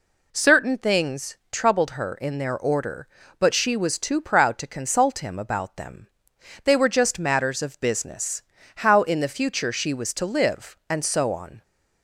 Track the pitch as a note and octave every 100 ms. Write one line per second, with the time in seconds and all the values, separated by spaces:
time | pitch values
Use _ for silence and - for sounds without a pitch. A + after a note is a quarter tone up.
0 | _ _ _ - - D4+ B3+ B3+ G#3+ F#3+
1 | D3+ C#3 - - _ - A#3 F#3+ D3+ C3
2 | G2+ - C#3+ C#3+ C3 B2+ C#3+ D3 B2 C2
3 | - _ - _ F#3 - B3 A#3 E3+ -
4 | - D4 D#4 F#3 B2+ A#2 - - C3 -
5 | C4+ - A2 F#2 G#2 G2+ F#2+ - C2 B1+
6 | G#2 _ _ _ - - - C#4 B3+ B3+
7 | A#3+ - D#3+ C3+ C3 B2+ C#3+ - B2 A2
8 | F2 - - - _ _ - - A3+ G#3
9 | E3+ D#3 C#3+ - C4+ - B2+ - D#3 C3
10 | A#2 - F#3 C#4 E3 F#2+ - - _ D#3+
11 | - D#3+ B2+ F2 F2 A#2 _ _ _ _